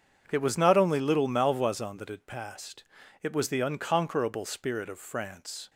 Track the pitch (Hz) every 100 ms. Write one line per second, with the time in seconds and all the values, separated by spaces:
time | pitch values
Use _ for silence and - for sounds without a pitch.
0 | _ _ - 147 135 123 175 190 185 147
1 | 135 156 131 123 131 127 120 104 107 101
2 | 107 104 - 127 104 - - - _ -
3 | - _ 156 151 131 131 131 147 - 165
4 | 165 151 113 107 98 - 135 117 98 95
5 | - 123 98 92 - - -